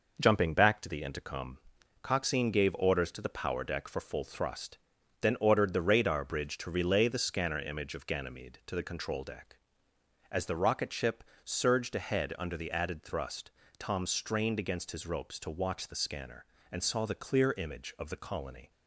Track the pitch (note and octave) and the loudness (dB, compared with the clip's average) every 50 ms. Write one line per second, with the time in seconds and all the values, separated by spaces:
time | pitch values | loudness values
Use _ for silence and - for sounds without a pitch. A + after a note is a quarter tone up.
0 | _ _ _ - - A#2+ G#2+ - F2+ D#2+ D#2 - G2+ G#2+ G#2+ - - - - D2 | _ _ _ 4 6 6 6 6 4 4 6 8 8 6 6 2 -6 -8 -6 -4
1 | D2+ C#2+ C2+ - - - C#2+ C2+ C2 B1+ C2+ - _ - _ _ _ _ _ _ | -4 -6 -6 -8 -8 -6 -6 -6 -6 -8 -10 -16 _ -20 _ _ _ _ _ _
2 | - - C3 C3+ - - - B2+ B2 A#2 F#2+ G#2 G2 G2 E2+ - F#2 F#2 F#2 F2 | -2 0 0 0 2 0 2 2 2 4 6 6 6 4 4 4 4 6 6 6
3 | E2+ - - - G#2 - _ - - C#2+ B1+ B1+ C#2 D2 C#2+ C#2+ - - - F#2+ | 2 0 -4 -8 -8 -8 _ -4 -2 -2 -2 -2 -2 -2 -4 -4 -4 -6 -8 -8
4 | - - - D2+ - - - - F2+ C2+ - - - - - _ _ _ _ _ | -6 -4 -4 -4 -4 -6 -4 -4 -4 -4 -2 -8 -12 -14 -14 _ _ _ _ _
5 | _ _ _ _ - A2 - - G#2+ G#2+ G#2+ G#2 G#2 F#2+ F2+ F#2 E2+ F#2 G#2+ A#2+ | _ _ _ _ 2 2 2 4 6 6 8 8 6 4 4 2 4 6 4 6
6 | A2 F#2+ D#2 D2 C#2 C#2 D#2+ D2+ D2 D2 - - - F2+ E2 F2+ F2 F2 F#2+ G#2 | 6 2 0 0 -2 -2 -4 -4 -4 -4 -8 -8 -8 -2 0 0 2 4 4 4
7 | A2+ A#2+ A#2+ B2 - - - G2 F2+ E2 D2+ D2+ C#2 C#2+ D2 D2+ D2 C#2+ - D2+ | 4 4 2 -2 -4 -2 -2 -2 -2 -2 -2 -4 -4 -4 -6 -6 -6 -8 -10 -12
8 | - - D#2+ C#2+ C2+ B1+ B1+ B1+ B1 B1+ - - _ - F#2+ F2 E2 - F2 E2 | -6 -6 -4 -4 -4 -8 -10 -12 -14 -16 -18 -18 _ -4 -4 -4 -4 -4 -8 -8
9 | - - D2+ C2+ C2+ - B1 B1 - _ - _ _ _ _ _ _ _ _ _ | -6 -4 -4 -6 -6 -8 -12 -14 -18 _ -20 _ _ _ _ _ _ _ _ _
10 | _ _ _ _ _ _ - F#2+ - - E2+ E2 F#2 G#2+ B2+ - - - - - | _ _ _ _ _ _ -4 -4 -2 -2 -2 2 2 2 2 0 -4 -6 -4 -2
11 | - A#2 - _ - _ - _ _ - - - - B2+ B2 B2+ A#2+ - - G2+ | -2 -2 -2 _ -18 _ -20 _ _ -8 -4 2 4 4 4 4 2 -2 -6 -6
12 | - - G#2+ F#2+ D2 D2 - - F2 F2 E2+ D#2 E2 D#2 - E2 F2 E2+ E2+ D#2 | -4 -2 -2 -2 -2 -2 -4 -6 -4 -4 -4 -4 -6 -4 -2 -2 -2 -2 -4 -8
13 | _ - - E2 C#2+ - - - - - _ _ _ _ _ _ - - G2+ F#2 | _ -6 -4 -4 -4 -4 -8 -12 -14 -16 _ _ _ _ _ _ -4 -2 0 0
14 | F#2 - - - - - A2+ G#2+ A2 A2+ A2 G#2 F#2+ F#2+ F2+ F2 - - - E2 | 0 -2 -2 -4 -2 -2 -2 0 0 0 -2 -2 -2 -2 -4 -4 -4 -8 -10 -10
15 | - E2+ E2 C#2+ - _ - - - E2+ D#2+ E2+ F#2 F#2 F2+ - - - - - | -6 -4 -4 -4 -4 _ -12 -10 -8 -8 -4 -2 -2 -2 -2 -4 -8 -10 -6 -6
16 | - - - D2 C2+ B1 A#1+ B1+ - _ _ _ _ _ - F2+ - - - A2+ | -6 -4 -6 -8 -8 -12 -14 -18 -20 _ _ _ _ _ -6 -4 -2 -2 0 -2
17 | A2 G#2 G2 _ - - - C3 C3 C3+ - - E2+ D2+ C#2 B1+ - - - - | -2 -2 -4 _ -4 2 4 4 4 4 2 -2 -6 -6 -8 -10 -12 -14 -10 -10
18 | D2 D2+ - - - - G2+ E2 C#2 C2+ B1+ B1 - _ _ _ _ | -8 -8 -8 -10 -6 -6 -6 -6 -6 -8 -12 -14 -20 _ _ _ _